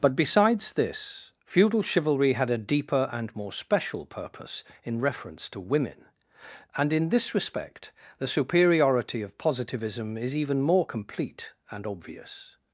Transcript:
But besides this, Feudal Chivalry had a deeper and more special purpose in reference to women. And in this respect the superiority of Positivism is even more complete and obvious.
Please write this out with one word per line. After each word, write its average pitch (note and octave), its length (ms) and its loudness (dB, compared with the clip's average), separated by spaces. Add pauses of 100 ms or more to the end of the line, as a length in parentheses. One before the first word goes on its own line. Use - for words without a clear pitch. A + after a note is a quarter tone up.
But C3+ 140 4
besides G#3 580 2
this, - 580 -4 (140)
Feudal G#3 380 4
Chivalry C#3+ 500 2
had A#2+ 160 0
a A#2+ 80 2
deeper C3+ 540 0
and A#2 240 -6
more G#2 160 -6
special - 560 -2
purpose - 560 -12 (200)
in A#2 160 -4
reference A#2 520 -4
to G2 80 -8
women. G#2 460 -2 (720)
And D3 160 2
in D#3+ 180 2
this A#3 260 0
respect - 560 -6 (260)
the C#3 100 -4
superiority C#3 960 4
of G2+ 160 -8
Positivism A2+ 800 -4
is B2+ 180 -4
even C#3 280 0
more E3+ 240 4
complete - 680 -6 (180)
and G#2 160 -8
obvious. - 680 -10 (180)